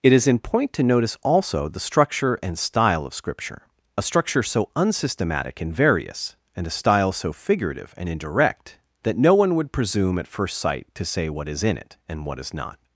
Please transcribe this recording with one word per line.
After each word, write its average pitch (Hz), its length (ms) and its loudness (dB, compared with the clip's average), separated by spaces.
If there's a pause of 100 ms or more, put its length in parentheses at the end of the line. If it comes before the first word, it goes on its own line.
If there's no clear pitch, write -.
It 131 100 8
is 127 120 6
in 123 140 4
point 262 340 -2
to 151 100 -2
notice 123 380 2
also 135 480 0
the - 100 -10
structure - 640 0
and 85 160 -6
style 95 480 0
of 65 80 -12
Scripture, - 540 -10 (280)
a 101 60 -2
structure 156 400 0
so 110 340 -2
unsystematic 87 880 -2
and 82 100 -4
various, 87 640 0 (200)
and 90 100 -4
a 82 60 -6
style 101 400 2
so 87 200 -4
figurative 85 640 -4
and 90 140 -6
indirect, 80 680 -2 (240)
that 110 120 0
no 156 200 6
one 202 180 4
would 160 180 -2
presume 98 460 0
at 87 80 -4
first - 320 -6
sight 71 380 -4
to 87 100 -6
say 82 240 -2
what 73 180 -6
is 76 160 -4
in 104 140 0
it - 200 -18 (120)
and 76 160 -8
what 69 140 -8
is - 120 -12
not. - 280 -10 (160)